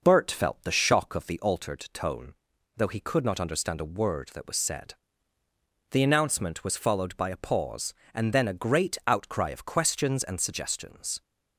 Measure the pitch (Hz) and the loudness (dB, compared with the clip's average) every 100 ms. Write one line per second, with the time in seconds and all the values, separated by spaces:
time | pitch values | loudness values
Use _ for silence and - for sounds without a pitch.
0 | 175 185 - - 78 - - - - 107 | 8 8 6 -2 -2 -2 -2 0 4 4
1 | - 82 - 85 104 90 - 71 - - | 2 -8 -6 -2 -2 -2 -4 -10 -10 -4
2 | 82 62 64 _ _ _ _ - 110 104 | -4 -4 -10 _ _ _ _ -2 -2 -2
3 | - 165 123 92 87 - - 80 78 90 | -2 0 0 -2 -2 -2 -4 -4 -6 -2
4 | 107 76 67 - - - - 76 - - | -2 -2 -8 -12 -6 -4 -2 -4 -10 -20
5 | _ _ _ _ _ _ _ _ _ 135 | _ _ _ _ _ _ _ _ _ 2
6 | 135 151 151 - 90 80 95 - 120 101 | 4 4 2 0 -2 -4 -6 -2 0 0
7 | 92 - 95 90 - 113 67 57 - - | -2 -2 -4 -4 -2 -2 -2 -6 -10 -10
8 | _ - 113 131 113 92 110 147 185 - | _ -2 2 2 2 -2 2 2 2 -2
9 | - 107 - - 82 67 - - 160 - | 0 0 0 -2 -2 -2 -4 0 0 2
10 | 143 135 - 92 - 90 - - - - | 0 0 -4 -4 -4 -4 -6 -6 -8 -12
11 | - - _ _ _ | -8 -10 _ _ _